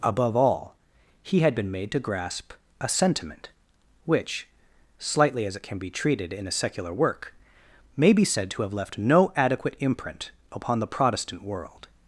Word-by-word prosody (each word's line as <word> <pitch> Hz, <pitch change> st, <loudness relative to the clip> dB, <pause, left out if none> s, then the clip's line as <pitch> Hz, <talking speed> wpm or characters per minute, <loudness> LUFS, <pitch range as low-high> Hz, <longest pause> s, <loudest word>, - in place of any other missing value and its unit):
Above 120 Hz, -3 st, +1 dB
all, 125 Hz, 0 st, +2 dB, 0.5 s
he 185 Hz, -2 st, +2 dB
had 155 Hz, -2 st, +5 dB
been 110 Hz, -5 st, -3 dB
made 95 Hz, +2 st, -7 dB
to 145 Hz, -, 0 dB
grasp 100 Hz, -8 st, -6 dB, 0.3 s
a -, -, -4 dB
sentiment, -, -, 0 dB, 0.6 s
which, -, -, -1 dB, 0.5 s
slightly 135 Hz, -7 st, +2 dB
as 100 Hz, 0 st, -6 dB
it 100 Hz, -, -10 dB
can 100 Hz, -, -9 dB
be 95 Hz, -1 st, -9 dB
treated 130 Hz, -, -1 dB
in 95 Hz, 0 st, -8 dB
a -, -, -9 dB
secular -, -, -3 dB
work, -, -, -1 dB, 0.6 s
may 165 Hz, +10 st, +8 dB
be 210 Hz, -1 st, +5 dB
said 105 Hz, -, +1 dB
to 115 Hz, -, -4 dB
have 100 Hz, -1 st, -5 dB
left 100 Hz, -1 st, -6 dB
no 160 Hz, -, +5 dB
adequate 130 Hz, 0 st, +1 dB
imprint 135 Hz, -3 st, -3 dB, 0.2 s
upon 120 Hz, -1 st, -2 dB
the 110 Hz, -, -2 dB
Protestant 90 Hz, -, -1 dB
world. 100 Hz, -4 st, -10 dB
110 Hz, 170 wpm, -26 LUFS, 100-135 Hz, 0.6 s, may